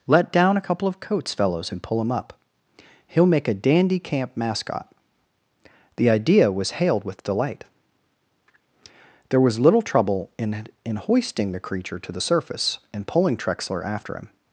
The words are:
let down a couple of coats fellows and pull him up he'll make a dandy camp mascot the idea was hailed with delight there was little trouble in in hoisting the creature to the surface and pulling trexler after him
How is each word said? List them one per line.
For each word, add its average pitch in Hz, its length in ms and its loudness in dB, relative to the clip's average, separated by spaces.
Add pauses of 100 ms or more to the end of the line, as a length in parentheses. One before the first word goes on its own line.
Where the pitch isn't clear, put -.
let 165 240 4
down 185 260 4
a 196 40 0
couple 180 260 -4
of 185 120 -4
coats - 340 -6
fellows 87 380 -2
and 90 120 -8
pull 113 180 -4
him 113 100 -2
up 120 220 -6 (720)
he'll 170 200 4
make 160 200 4
a 117 60 2
dandy 175 460 4
camp 131 360 -4
mascot - 520 -4 (1080)
the 120 120 4
idea 113 420 4
was 95 200 -4
hailed 147 320 0
with 95 200 -10
delight 107 420 -4 (1600)
there 131 120 4
was 117 180 4
little 180 220 6
trouble 101 560 0
in 107 300 -6 (180)
in 113 100 -4
hoisting 202 560 -2
the 92 80 -6
creature 92 400 -8
to - 120 -12
the 90 100 -8
surface - 600 -4 (140)
and 104 140 -8
pulling 175 300 0
trexler 90 460 -4
after 101 320 -8
him 50 140 -12 (240)